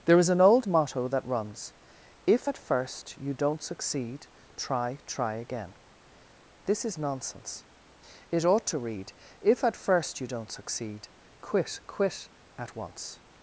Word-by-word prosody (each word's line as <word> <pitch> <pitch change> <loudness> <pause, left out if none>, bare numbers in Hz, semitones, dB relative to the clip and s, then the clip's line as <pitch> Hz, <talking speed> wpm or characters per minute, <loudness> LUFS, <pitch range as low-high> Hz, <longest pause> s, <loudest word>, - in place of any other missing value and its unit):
There 170 0 +10
is 175 0 +7
an 180 0 +5
old 225 +7 +9
motto 145 -8 +2
that 135 0 -1
runs, 110 -5 -4 0.5
"If 250 +5 +5
at 280 - -1
first 130 0 -3
you 140 +1 -4
don't 145 +3 0
succeed, 135 -1 -4 0.3
try, 125 0 -2
try 115 -5 -2
again." 115 -3 -8 0.9
This 205 +3 +1
is 215 -7 -3
nonsense. 140 -4 -5 0.7
It 170 0 +1
ought 195 +6 +5
to 155 - +1
read, 110 -6 -7 0.3
"If 250 - +5
at 235 -3 +3
first 175 -7 +1
you 130 - -4
don't 115 -3 -7
succeed, 105 -2 -6 0.3
quit, - - -1
quit, - - -2 0.3
at - - -10
once." - - -9
140 Hz, 145 wpm, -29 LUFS, 120-175 Hz, 0.9 s, There